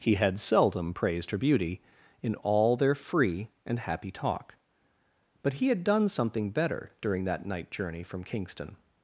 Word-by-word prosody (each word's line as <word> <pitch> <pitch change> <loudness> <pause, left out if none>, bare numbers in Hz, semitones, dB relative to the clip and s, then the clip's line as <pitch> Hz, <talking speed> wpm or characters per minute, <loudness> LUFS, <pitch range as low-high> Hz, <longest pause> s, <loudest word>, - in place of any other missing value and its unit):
He 110 -3 +4
had 100 0 +2
seldom 90 -4 +4
praised 85 0 -1
her 105 - -1
beauty 100 - +2 0.4
in 110 - -1
all 110 +4 +4
their 140 +1 +4
free 115 - 0 0.2
and 120 0 -2
happy 95 -2 -5
talk. - - -4 0.9
But 140 -1 +1
he 260 - +1
had 230 -9 +2
done 210 +1 +4
something 110 - -1
better 160 +9 -1
during 95 -3 -1
that 90 -1 -3
night 95 -4 -6
journey 85 -4 -5
from 90 0 -9
Kingston. 95 -3 -8
105 Hz, 165 wpm, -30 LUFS, 90-130 Hz, 0.9 s, He